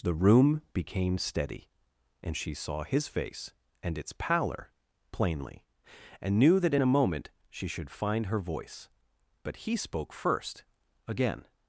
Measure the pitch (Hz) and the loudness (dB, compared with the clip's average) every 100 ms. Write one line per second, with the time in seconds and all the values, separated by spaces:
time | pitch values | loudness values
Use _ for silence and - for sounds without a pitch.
0 | 92 80 95 120 143 151 _ - 82 98 | 0 4 8 8 8 2 _ -6 -4 -2
1 | 92 92 - - 71 53 - _ _ _ | 0 0 -2 -4 -4 -8 -14 _ _ _
2 | _ _ - 78 80 73 - 76 76 143 | _ _ -8 -6 -6 -8 -6 -6 -2 -2
3 | - - 65 - - _ _ _ 90 78 | -2 -6 -6 -10 -16 _ _ _ -4 -4
4 | - - - 170 107 - - _ _ _ | -8 -10 -2 0 0 -6 -12 _ _ _
5 | _ - 98 78 60 50 _ _ - - | _ -2 0 0 -6 -14 _ _ -20 -20
6 | - - 98 101 143 190 170 143 127 139 | -20 -8 0 6 6 6 4 2 4 4
7 | 113 76 - _ _ - 90 - 73 - | 2 0 -6 _ _ -8 -6 -6 -10 -4
8 | 104 110 104 107 87 71 - - - _ | -2 0 0 -4 -2 -6 -6 -16 -20 _
9 | _ _ _ _ - - - 233 - 80 | _ _ _ _ -10 -6 -4 -4 -2 -6
10 | 76 - 180 120 - - _ _ _ _ | -6 -4 -2 -2 -4 -16 _ _ _ _
11 | - 110 123 60 - _ | -8 -2 -2 -2 -14 _